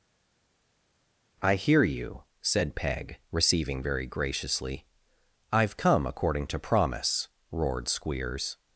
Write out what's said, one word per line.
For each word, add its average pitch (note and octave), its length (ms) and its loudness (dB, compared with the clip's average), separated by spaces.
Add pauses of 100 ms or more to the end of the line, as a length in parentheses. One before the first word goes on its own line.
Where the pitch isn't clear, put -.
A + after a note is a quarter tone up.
(1400)
'I G2 140 4
hear D3 280 4
you,' - 400 -2 (180)
said - 340 0
Peg, - 420 -4 (140)
receiving C#2 520 2
very C2 260 -2
graciously. C2+ 800 -4 (680)
'I've A2 240 2
come G#2 300 2
according D2 400 -2
to D#2+ 120 -6
promise,' D2+ 720 0 (220)
roared C2 380 -2
Squeers. C2 680 -4 (180)